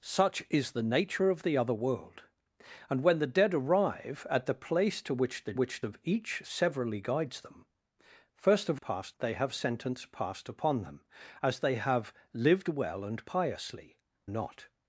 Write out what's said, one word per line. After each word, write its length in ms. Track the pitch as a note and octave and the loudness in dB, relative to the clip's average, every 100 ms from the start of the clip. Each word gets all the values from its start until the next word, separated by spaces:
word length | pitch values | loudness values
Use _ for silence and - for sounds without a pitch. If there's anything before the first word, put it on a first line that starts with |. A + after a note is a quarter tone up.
Such 420 | - - F#3+ - - | -2 2 2 2 0
is 220 | D#3 B2+ | 0 0
the 120 | A#2 | -2
nature 460 | A2+ B2+ F#3+ - F#3+ | 2 2 2 2 2
of 140 | F3 | 2
the 120 | F3+ | 2
other 200 | C#3 A#2 | 2 2
world; 480 | A2 B2+ A2 - - - _ _ _ - - - | 0 0 -2 -6 -20 -20 _ _ _ -20 -20 -4
and 140 | C3 | 2
when 160 | D#3+ E3 | 4 4
the 80 | D3 | 2
dead 260 | F#3+ G3+ | 4 4
arrive 720 | E3 C3 F#3 F3+ F2+ - D3 - | 2 2 4 4 -2 -10 -10 -2
at 160 | C3 - | 0 0
the 80 | |
place 440 | - - E3+ G3+ - | -4 0 0 2 -2
to 100 | - | -4
which 300 | B2+ B2+ - | 0 0 -2
the 100 | - | -6
which 300 | G#2 B2 - | -2 -2 -2
of 160 | A2+ - | -8 -6
each 380 | - A3 G#3+ - | -2 -2 -2 -10
severally 560 | - - F3 C#3 A#2+ G#2 | -8 0 0 0 -4 -4
guides 420 | F#2+ C#3 D3 - | -2 -2 -2 -8
them, 260 | - - _ _ _ _ _ - _ | -16 -20 _ _ _ _ _ -20 _
first 340 | _ - G#3 - | _ 4 4 2
of 120 | |
passed, 420 | C#3+ - F#2+ - _ | -4 -2 -6 -6 _
they 140 | A#2+ | -4
have 200 | G2 C3+ | 0 -2
sentence 520 | - C3 A#2 C3 B2+ - | 0 -2 -2 -4 -6 -10
passed 420 | - F#2 G2 - | -6 -6 -6 -12
upon 340 | - D#3 C3 | -4 0 0
them, 240 | E2 C#2+ _ - - - | -4 -12 _ -20 -20 -2
as 160 | C#3 - | -2 0
they 160 | C#3+ A#2+ | -2 0
have 360 | C3+ B2+ A2+ - _ | 0 0 -2 -18 _
lived 360 | A2+ C3 F#3 F3+ | 2 4 4 2
well 340 | C#3+ F#2 F2+ | -2 -2 -2
and 200 | G2+ A2 | -6 -8
piously 760 | - F#3 E3 G2 - - - _ _ _ - | -4 -2 -2 -4 -10 -12 -18 _ _ _ -8
not. 380 | G#2+ G2+ - - _ | -6 -6 -12 -20 _